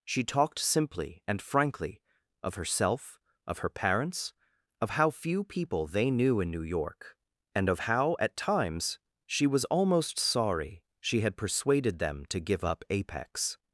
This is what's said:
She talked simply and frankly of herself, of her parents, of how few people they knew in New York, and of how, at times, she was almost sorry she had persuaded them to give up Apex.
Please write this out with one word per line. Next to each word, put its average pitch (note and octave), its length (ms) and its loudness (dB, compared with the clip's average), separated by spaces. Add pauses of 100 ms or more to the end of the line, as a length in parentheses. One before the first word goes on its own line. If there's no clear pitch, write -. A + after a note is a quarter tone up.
She - 180 -2
talked C#3+ 360 2
simply F2 680 0
and G#2 140 -2
frankly C#3 600 0 (420)
of F#2 120 -4
herself, G2 640 0 (280)
of - 120 -4
her F2+ 100 -2
parents, A2+ 640 -2 (480)
of A2+ 100 -2
how D#3 180 4
few F3 340 -2
people B2 440 -2
they G#2 220 2
knew B2 300 4
in F2 100 0
New E2 140 -4
York, D#2+ 520 -4 (380)
and F#2+ 160 2
of F2+ 120 2
how, C3 360 2
at - 180 -2
times, G2+ 640 -2 (280)
she - 200 0
was C3+ 200 2
almost F3+ 520 2
sorry F#2+ 640 0 (180)
she - 200 0
had G#2 160 0
persuaded A#2 640 0
them D2 280 -4
to - 140 -4
give F2 240 0
up E2+ 260 -2
Apex. - 680 -4 (160)